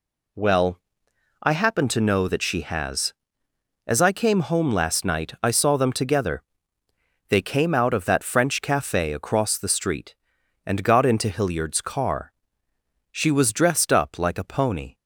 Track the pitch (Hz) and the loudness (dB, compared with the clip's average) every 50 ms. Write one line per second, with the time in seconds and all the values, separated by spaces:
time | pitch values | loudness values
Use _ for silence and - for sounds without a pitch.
0 | _ _ _ _ _ _ _ 101 101 101 95 90 90 90 90 _ _ _ _ _ | _ _ _ _ _ _ _ 0 2 4 4 4 4 2 0 _ _ _ _ _
1 | _ _ _ _ _ _ _ _ - 151 156 160 208 226 - 180 147 117 - 117 | _ _ _ _ _ _ _ _ -2 -2 0 2 0 0 0 0 -2 0 0 0
2 | 110 107 101 95 92 90 87 - - - - 87 78 - 87 80 71 67 69 - | 2 2 2 2 2 0 -2 -2 -4 -4 -4 -6 -6 -6 -6 -6 -6 -6 -6 -6
3 | - - _ _ _ _ _ _ _ _ _ _ _ _ _ _ _ - 117 127 | -6 -8 _ _ _ _ _ _ _ _ _ _ _ _ _ _ _ -2 0 2
4 | 175 190 196 - - 220 208 196 147 - 165 170 165 143 110 90 80 82 - - | 2 0 0 0 0 2 2 2 0 0 0 0 0 0 0 0 0 0 -2 -4
5 | - 95 82 80 80 - - _ - 120 117 - - 147 147 135 131 131 127 - | -2 -2 -2 -2 -6 -8 -8 _ -2 0 0 2 2 2 2 2 0 -2 -2 -4
6 | 135 127 147 143 120 87 71 65 _ _ _ _ _ _ _ _ _ _ _ _ | -2 0 0 0 0 -2 -6 -6 _ _ _ _ _ _ _ _ _ _ _ _
7 | _ _ _ _ _ _ 107 98 92 - - 139 156 175 160 127 120 123 117 104 | _ _ _ _ _ _ 0 0 0 0 0 0 0 2 2 2 2 2 0 0
8 | - - 95 - - - - 127 123 139 - - - - 143 143 - - - 92 | 2 2 0 0 0 0 0 2 2 2 -2 -4 -2 -2 -2 -2 -2 -2 -2 -2
9 | 82 78 73 71 - - 113 110 107 - - - - 95 - - - 101 80 - | -2 -2 -4 -6 -4 -2 0 0 0 0 -4 -4 -2 -4 -4 -2 0 -2 -2 -2
10 | - - _ _ _ _ _ _ _ _ _ _ _ - 101 98 98 - 113 123 | -6 -14 _ _ _ _ _ _ _ _ _ _ _ -4 -4 -2 2 4 4 6
11 | 135 131 113 104 - 110 - - 104 92 85 80 80 80 - - - - - 139 | 6 4 2 2 0 -2 0 0 -2 0 0 -2 -4 -4 -4 -6 -6 -4 -4 -2
12 | 131 104 76 65 - - _ _ _ _ _ _ _ _ _ _ _ _ _ _ | -2 -2 -2 -4 -6 -12 _ _ _ _ _ _ _ _ _ _ _ _ _ _
13 | _ _ _ - - 160 143 139 139 113 110 - 156 175 160 - - - 135 98 | _ _ _ -2 0 2 4 4 2 2 2 2 2 2 2 0 0 2 2 2
14 | 73 - - - 85 87 85 - 95 - - - 135 127 98 78 65 65 _ _ | 2 0 -4 -2 -2 -2 -2 -2 -8 -6 -2 -2 0 0 -2 -4 -6 -10 _ _
15 | _ | _